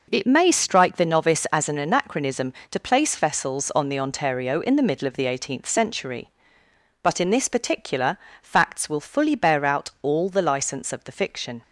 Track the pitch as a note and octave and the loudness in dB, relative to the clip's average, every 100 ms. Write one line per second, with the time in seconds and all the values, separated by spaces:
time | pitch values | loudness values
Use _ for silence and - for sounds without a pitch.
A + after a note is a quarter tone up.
0 | _ A#3 A#3+ C#4+ F4+ - - F#3 F3+ - | _ 0 4 6 6 4 4 6 6 4
1 | E3 D#3+ D#3+ D#3+ - D#3 D3+ D3 D3 B3+ | 2 4 4 2 0 -2 0 -2 0 0
2 | - D#3+ C#3 C3+ C3 - - - - B3+ | -2 -4 -4 -4 -6 -8 -8 -8 0 2
3 | D4+ - - - C#3 C3+ - D3+ C#3+ C#3 | 2 0 -2 -2 -4 -4 -2 -2 -2 -2
4 | C3+ - C#3+ B2+ B2+ D3+ - C#4+ A#3+ C3+ | -4 -2 -4 -2 -2 -2 0 2 2 0
5 | C#3 - B2+ B2+ - C3 - - A3 - | -4 -2 -4 -4 -8 -8 -2 -2 -2 -4
6 | C3 A#2+ - _ _ _ _ _ _ _ | -10 -12 -14 _ _ _ _ _ _ _
7 | F3 - F3+ A#3+ - A#3+ - - - C3 | -2 0 0 0 0 -4 -2 -6 -4 -2
8 | C3 F#3 - - - F#3 - - - D3+ | -2 -4 -14 -20 -2 0 0 -2 -6 -6
9 | - - D4+ C#4+ E3 D3 C#3+ C#3+ - _ | -4 -2 0 2 2 2 0 -2 -6 _
10 | C#3 D#3 F#3+ F#3 E3 C#3 - C#3 - - | -2 0 0 0 0 -2 -4 -8 -8 -10
11 | - - G3+ - - A#2+ _ | -12 -6 -6 -6 -12 -12 _